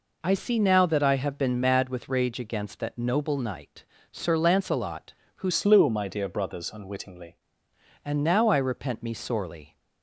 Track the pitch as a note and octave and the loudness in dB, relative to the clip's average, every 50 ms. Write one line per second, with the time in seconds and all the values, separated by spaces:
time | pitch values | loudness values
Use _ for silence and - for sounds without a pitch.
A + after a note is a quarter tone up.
0 | _ _ _ _ - F3 G3 F#3+ - - A#3+ A3+ G#3 F#3+ F#3 F#3 F#3 E3 D#3+ C#3+ | _ _ _ _ 0 0 0 0 0 -2 0 2 4 4 6 4 4 4 4 2
1 | C#3+ C#3 C3+ C3+ C3 D3 C#3 C#3 C#3 B2+ B2 B2 B2+ C3 C3 C3 B2+ B2 B2+ A#2+ | 4 4 2 2 0 -4 -2 0 0 0 0 2 2 4 4 4 2 0 -4 -8
2 | - - C3 B2+ B2+ B2 A#2 - A#2+ G#2+ - G#2+ G#2 G2+ - _ A2+ A2 _ - | -4 -2 0 0 0 0 -2 -6 -6 -4 -4 -4 -4 -6 -6 _ -6 -6 _ -4
3 | A#2+ A#2+ B2 D3 C#3+ D#3 D3 C#3 B2 A2 F2+ D2 D2 _ _ - _ _ _ _ | -2 0 0 0 0 0 -2 -2 -2 -4 -6 -8 -12 _ _ -20 _ _ _ _
4 | _ _ - - - - E3 D#3+ D#3+ E3+ F3+ G3 - - D#3+ B2+ G#2 F2 D#2+ D#2 | _ _ -16 -6 -2 0 0 2 4 4 2 2 0 0 -2 -2 -2 -4 -6 -10
5 | _ - _ _ _ _ _ _ - F#3 F3 - - G3+ G#3+ G#3 E3 C3 A2 G#2+ | _ -18 _ _ _ _ _ _ -4 -4 -4 0 4 6 6 6 6 4 2 -2
6 | G2+ F#2+ - G#2 G2 F#2+ F#2+ A2 G2 F2 - F2 E2+ - - G#2+ G2 F#2+ G2+ F#2+ | -4 -2 -2 -4 -4 -2 -2 -4 -4 -2 -4 -8 -10 -10 -12 -12 -10 -10 -10 -10
7 | - G2+ F2+ F2 F2 E2+ _ _ _ _ _ _ _ _ _ _ _ _ _ _ | -10 -12 -14 -14 -16 -16 _ _ _ _ _ _ _ _ _ _ _ _ _ _
8 | _ C#3+ D3 D3 C#3+ D#3+ F3+ G#3 A#3 A3+ E3+ C#3 C3 C3 A#2+ _ - C#3 A#2 - | _ -4 -2 0 0 2 2 2 2 2 2 2 0 -2 -4 _ -4 -6 -6 -4
9 | - A#2 A2+ - - - B2 G#2+ F#2+ E2+ E2 D#2 D2 D2 _ _ _ _ _ _ | -4 -6 -6 -6 -6 -4 -2 -2 -2 -4 -8 -14 -16 -20 _ _ _ _ _ _